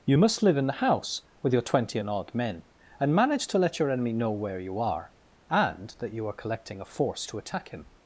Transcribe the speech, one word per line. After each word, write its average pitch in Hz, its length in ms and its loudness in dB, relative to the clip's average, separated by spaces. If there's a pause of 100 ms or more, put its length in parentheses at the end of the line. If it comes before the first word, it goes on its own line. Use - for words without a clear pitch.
You 139 120 6
must 208 280 6
live 185 120 6
in 135 120 2
the 135 140 -4
house 220 420 0 (180)
with 139 100 2
your 123 100 4
twenty 120 380 0
and 104 100 -2
odd 101 280 -4
men, 113 260 -2 (380)
and 143 160 2
manage 269 320 2
to 202 120 0
let 180 200 0
your 147 100 2
enemy 123 240 0
know 117 160 0
where 101 300 -4
you 92 200 -6
are, 98 340 -4 (360)
and 104 480 0
that 120 160 -6
you 110 140 -4
are 104 60 -4
collecting 110 460 -6
a 95 60 -10
force - 400 -2
to 110 140 -8
attack - 300 -8
him. - 180 -14 (180)